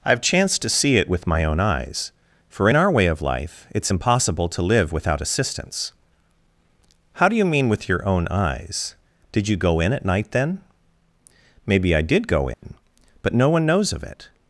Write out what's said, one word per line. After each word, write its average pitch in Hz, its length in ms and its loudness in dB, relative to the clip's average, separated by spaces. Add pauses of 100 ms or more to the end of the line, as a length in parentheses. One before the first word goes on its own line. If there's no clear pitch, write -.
I've 123 180 2
chanced 190 420 0
to 113 60 -4
see 139 280 2
it 92 120 2
with 90 180 -2
my 80 160 2
own 78 160 0
eyes, 80 520 -4 (380)
for 98 200 2
in 127 100 4
our 190 140 2
way 107 160 4
of 76 160 0
life 67 500 -6
it's - 180 -4
impossible 92 640 0
to - 120 -6
live 87 300 2
without 76 300 -2
assistance..." - 720 -6 (1200)
"How 185 160 2
do 233 60 0
you 208 100 2
mean 139 240 2
with - 180 -2
your 90 180 -2
own 90 220 0
eyes? 85 680 -4 (380)
Did 104 160 0
you 107 80 2
go 85 240 2
in 92 140 0
at - 100 -8
night 95 280 -2
then?" 147 280 -2 (1040)
"Maybe 92 300 2
I 78 60 2
did 165 260 0
go 71 220 0
in, - 240 -14 (480)
but - 100 -2
no 127 160 4
one 160 160 2
knows 180 300 0
of 69 100 -8
it." - 240 -16 (220)